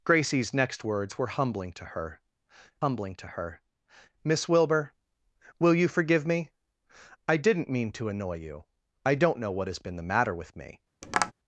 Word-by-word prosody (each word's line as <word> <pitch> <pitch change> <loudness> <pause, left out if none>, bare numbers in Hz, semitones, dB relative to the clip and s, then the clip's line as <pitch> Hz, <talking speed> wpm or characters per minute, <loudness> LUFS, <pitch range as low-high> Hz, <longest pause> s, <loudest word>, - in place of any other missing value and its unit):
Gracie's 140 - +4
next 130 -2 0
words 100 -3 -3
were 130 +1 -3
humbling 100 -10 -2
to - - -14
her - - -9 0.6
humbling 105 -10 -2
to - - -15
her: - - -9 0.6
"Miss 160 +1 +1
Wilbur, 160 -3 +4 0.7
will 170 0 +7
you 175 +1 +5
forgive 165 -3 +3
me? 170 -2 -1 0.8
I 160 - +6
didn't 165 0 +3
mean 120 -5 -2
to 110 0 -6
annoy 100 -4 -5
you. 75 -2 -13 0.4
I 135 +2 +4
don't 160 -4 +3
know 105 -4 -3
what 95 0 -3
has 90 - -6
been 90 -3 -10
the 85 +3 -7
matter 120 -4 +3
with 85 -1 -12
me." - - -16
130 Hz, 165 wpm, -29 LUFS, 100-160 Hz, 0.8 s, will